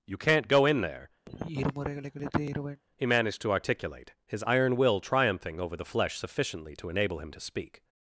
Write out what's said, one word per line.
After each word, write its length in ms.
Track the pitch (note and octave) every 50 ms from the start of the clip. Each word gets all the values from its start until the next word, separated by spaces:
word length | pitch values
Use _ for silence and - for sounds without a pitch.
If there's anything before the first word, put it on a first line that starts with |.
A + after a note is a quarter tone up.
| _
"You 100 | - F#2+
can't 300 | - - D3+ D#3 D3+ A2
go 180 | G#2 C3+ C#3 C#3
in 160 | D3 D#3 C3
there!" 300 | F#2 D#2 C2+ B1+ C2 - _ _ _ - - - - E3 D#3+ C3+ C3+ C#3 C3+ C#3+ C#3+ D3 C#3+ C#3+ C#3 C#3+ - C#3+ C#3+ C#3 - D3+ D3 C#3+ C#3+ D3+ C#3+ C#3+ C#3+ _ _ _ _
he 100 | _ C#3
managed 360 | B2 B2 A#2+ A2+ G#2+ G2 -
to 100 | - A2
articulate, 640 | G2 F#2 - - B2 - - E2 C#2 B1 A#1+ - _ _ _
his 180 | _ - G#2 G#2+
iron 300 | A#2 B2 B2+ C3 B2+ B2
will 240 | A#2+ C3 B2+ G#2 F#2+
triumphing 580 | - - C3 C3 C3 A2 F#2+ F2 - F2+ D#2+ E2+
over 160 | F2+ E2+ F2
the 80 | E2+ G2+
flesh 340 | - - A2+ G2 F2 -
sufficiently 600 | - - - - - C3+ - - E2+ D#2 D#2 D2
to 120 | - - F2+
enable 300 | E2+ G2 G#2 F#2+ F2 D#2
him 140 | D#2 D#2 D2+
to 80 | -
speak. 420 | - - _ G2+ E2 - - - _ _ _ _